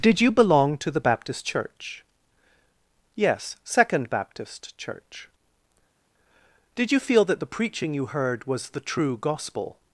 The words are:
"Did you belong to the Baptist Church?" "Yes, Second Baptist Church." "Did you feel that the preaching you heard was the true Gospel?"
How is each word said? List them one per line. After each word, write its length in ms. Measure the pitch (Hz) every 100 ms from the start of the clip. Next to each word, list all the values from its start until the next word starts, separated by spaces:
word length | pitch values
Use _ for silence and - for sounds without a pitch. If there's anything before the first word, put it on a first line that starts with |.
"Did 180 | 220 196
you 120 | 240
belong 480 | 226 214 151 139 147
to 100 | 165
the 120 | 147
Baptist 440 | 123 117 - 131
Church?" 580 | - 135 - _ - - _ _ _ _ _ _ _ _ _ _ _
"Yes, 440 | - 196 104 - -
Second 460 | - - - 160 120
Baptist 680 | 113 98 - 110 - -
Church." 540 | _ - - _ - - _ _ _ _ _ _ _ _ _ _ _ _ _ _
"Did 160 | - 240
you 80 | 277
feel 240 | - 233
that 180 | 190 160
the 60 |
preaching 480 | 151 - 220 - 160
you 140 | 147 123
heard 400 | 147 131 120 131
was 220 | 127 -
the 100 | 143
true 400 | - - 147 117
Gospel?" 580 | 151 151 - - 85 - _